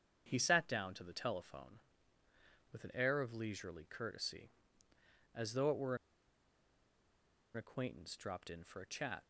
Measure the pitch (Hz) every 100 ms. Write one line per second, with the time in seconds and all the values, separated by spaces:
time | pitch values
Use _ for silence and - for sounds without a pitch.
0 | _ _ - 127 - 170 - 117 95 95
1 | 90 - 123 92 - 69 65 113 - _
2 | _ _ _ - - - _ 113 - -
3 | 127 143 123 113 110 98 92 85 78 -
4 | 113 - - - - - _ - - -
5 | - - - 123 110 120 143 123 135 123
6 | _ _ _ _ _ _ _ _ _ _
7 | _ _ _ _ _ 117 - - 127 65
8 | 85 - 104 90 - 85 82 95 95 -
9 | 139 90